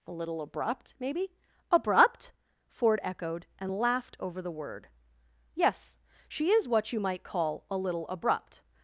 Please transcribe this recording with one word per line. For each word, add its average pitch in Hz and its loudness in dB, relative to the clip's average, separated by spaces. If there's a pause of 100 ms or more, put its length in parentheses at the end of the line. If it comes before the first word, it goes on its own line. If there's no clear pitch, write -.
A 180 -10
little 165 -4
abrupt, 151 -4
maybe" 285 -4 (400)
"Abrupt!" - 4 (360)
Ford 220 2
echoed, 170 -6 (140)
and 190 -4
laughed 240 -2
over 180 -6
the 175 -6
word. 139 -8 (680)
"Yes, - 0 (280)
she 320 0
is 381 2
what 220 2
you 226 0
might 185 -2
call 156 -2
a 196 -2
little 175 -2
abrupt!" 185 -4 (220)